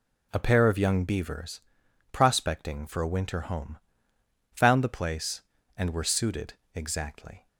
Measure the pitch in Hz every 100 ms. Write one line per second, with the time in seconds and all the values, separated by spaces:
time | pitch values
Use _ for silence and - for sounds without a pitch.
0 | _ _ _ - - 120 117 98 98 95
1 | 90 101 85 80 82 - _ _ _ _
2 | _ - 131 - - 78 - 71 76 87
3 | 82 92 95 87 - 87 71 78 _ _
4 | _ _ _ _ _ - 120 131 127 -
5 | 85 80 - - _ _ _ - 90 82
6 | 80 - 113 78 - - _ 90 80 -
7 | 76 - - - _